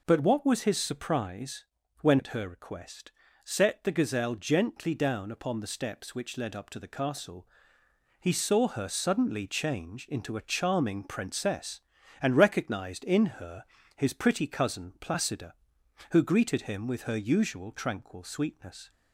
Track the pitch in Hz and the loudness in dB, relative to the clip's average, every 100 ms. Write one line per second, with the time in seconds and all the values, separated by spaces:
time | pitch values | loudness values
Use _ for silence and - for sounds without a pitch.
0 | - 165 151 285 277 240 208 - - 139 | 4 4 6 4 4 2 2 0 -4 -6
1 | - 156 95 95 135 - _ _ _ _ | 0 0 0 -8 -10 -12 _ _ _ _
2 | 151 135 - 120 95 87 - 92 85 - | 6 6 4 -6 -6 -10 -12 -12 -12 -18
3 | - _ _ _ - - 190 - - 156 | -20 _ _ _ -8 2 2 2 -2 0
4 | 139 127 120 120 - 156 233 - 170 156 | 0 0 -2 -4 2 2 2 -2 -6 0
5 | 143 113 98 113 131 113 104 - 120 - | 0 0 -6 -6 -4 -4 -6 -6 -6 -6
6 | - 123 120 - 113 101 - 107 98 - | -10 -8 -8 -6 -6 -6 -10 -14 -12 -4
7 | 143 135 - 90 - _ _ _ _ _ | -4 -4 -12 -14 -18 _ _ _ _ _
8 | _ _ 185 175 - 208 247 - 95 - | _ _ 0 0 2 4 4 0 -6 -2
9 | - 196 254 107 98 - 156 117 82 110 | 0 2 2 0 -4 -2 -2 -2 -6 -14
10 | - 131 - 110 - - 180 190 117 98 | -6 -6 -4 -8 -4 -2 2 2 0 -2
11 | 101 - 95 - 202 151 - - _ _ | -6 -8 -6 -2 -2 -2 -8 -14 _ _
12 | - - 135 127 202 - - 101 92 92 | -20 -2 4 6 6 4 -4 -6 -6 -10
13 | - 185 202 - 85 87 - _ _ - | 2 4 4 0 -14 -14 -18 _ _ -2
14 | 135 - - - 156 - 127 - 90 - | -2 2 2 2 -4 -2 -2 -2 -12 -14
15 | - 165 - 98 85 _ _ _ _ _ | -6 -2 -2 -4 -10 _ _ _ _ _
16 | - 170 - 196 233 131 - 101 117 120 | 2 4 6 2 4 0 -2 -6 -4 -4
17 | - 113 101 185 220 90 95 - 131 98 | -2 -4 2 2 2 -2 -10 -6 -6 -6
18 | - 107 - - 156 _ 95 - - _ | -10 -16 -12 -4 -4 _ -18 -18 -20 _
19 | _ | _